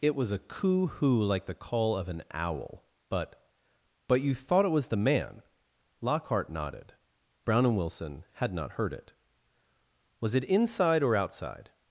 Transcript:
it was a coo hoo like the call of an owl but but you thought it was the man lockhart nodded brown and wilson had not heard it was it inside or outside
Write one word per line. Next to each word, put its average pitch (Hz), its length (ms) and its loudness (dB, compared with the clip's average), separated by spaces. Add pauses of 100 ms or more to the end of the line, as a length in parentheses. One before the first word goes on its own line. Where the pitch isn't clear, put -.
it 143 140 2
was 123 160 0
a 98 80 -2
coo 185 480 0
hoo 127 360 2
like 98 220 0
the 92 80 -8
call 110 420 -2
of 90 140 -4
an 82 220 -6
owl 78 540 -6 (240)
but - 420 -4 (560)
but 127 140 2
you 139 140 0
thought 185 300 2
it 196 40 0
was 156 180 2
the 110 100 0
man 101 460 0 (580)
lockhart 120 480 -2
nodded 76 460 -8 (500)
brown 117 200 4
and 117 120 2
wilson 80 560 -6
had 113 200 -4
not 78 200 -4
heard 95 200 -4
it - 200 -16 (1040)
was 113 160 -2
it 127 80 2
inside 185 600 2
or 120 120 4
outside 78 560 -4 (180)